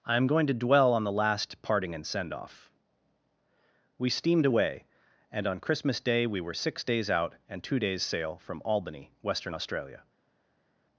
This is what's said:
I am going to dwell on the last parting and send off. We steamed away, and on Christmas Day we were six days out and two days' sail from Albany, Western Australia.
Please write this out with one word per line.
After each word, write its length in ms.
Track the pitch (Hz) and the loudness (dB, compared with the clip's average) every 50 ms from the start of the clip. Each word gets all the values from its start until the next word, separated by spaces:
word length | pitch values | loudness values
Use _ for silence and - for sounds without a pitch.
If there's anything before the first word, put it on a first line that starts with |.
| _ | _
I 140 | 113 117 | 2 2
am 80 | 123 131 | 2 4
going 220 | 127 147 160 156 | 4 4 4 4
to 60 | 139 135 | 2 0
dwell 400 | 117 123 120 139 143 135 127 120 | 0 4 6 6 8 8 6 6
on 100 | 110 107 | 4 2
the 80 | 101 | 0
last 500 | 98 104 107 107 104 104 - _ - _ | 0 2 2 2 2 0 -4 _ -12 _
parting 320 | - - 110 101 92 87 82 | -2 0 0 0 0 -2 -6
and 120 | 78 78 | -8 -8
send 280 | - - 101 92 82 82 | -6 -4 -4 -4 -4 -6
off. 380 | 62 - - - - - _ _ _ _ _ _ _ _ _ _ _ _ _ _ _ _ _ _ _ _ _ _ _ _ _ _ - | -8 -10 -12 -16 -20 -20 _ _ _ _ _ _ _ _ _ _ _ _ _ _ _ _ _ _ _ _ _ _ _ _ _ _ -2
We 100 | 127 123 | -2 -2
steamed 380 | - - - 165 175 165 147 | -2 0 0 2 4 4 4
away, 400 | 139 117 110 95 80 69 - - _ _ _ _ _ _ _ _ _ | 4 4 4 2 2 -2 -6 -14 _ _ _ _ _ _ _ _ _
and 160 | - 110 98 | -6 -4 -2
on 140 | 101 92 92 | -2 -4 -2
Christmas 400 | - - 156 - - 143 120 - | -2 -2 -2 0 0 -2 -2 0
Day 260 | _ 123 117 120 120 | _ 0 2 2 2
we 140 | 117 104 92 | 0 -2 -4
were 140 | 85 85 90 | -4 -6 -8
six 300 | - - 160 - - - | -6 -6 -6 -6 -4 -4
days 260 | - 117 117 107 104 | -2 -2 -2 0 0
out 260 | 92 85 82 80 - _ _ - | 0 0 0 -2 -6 _ _ -12
and 120 | - 90 | -12 -12
two 180 | - - 135 127 | -6 -4 -2 0
days' 220 | 107 98 95 87 | 0 -2 -2 -2
sail 360 | - - - 85 80 78 82 | -4 -4 -4 -4 -4 -6 -8
from 240 | - - - 90 78 - | -10 -10 -10 -10 -8 -4
Albany, 480 | 110 107 104 90 82 76 69 69 - _ _ | -2 -2 -2 -2 -6 -12 -12 -16 -20 _ _
Western 340 | - 101 95 - - 95 82 | -4 -4 -4 -4 -4 -8 -8
Australia. 500 | 78 - - 95 80 71 67 60 - - _ _ _ _ _ _ _ _ _ _ _ _ _ _ _ _ _ _ | -8 -6 -6 -6 -6 -6 -8 -16 -18 -20 _ _ _ _ _ _ _ _ _ _ _ _ _ _ _ _ _ _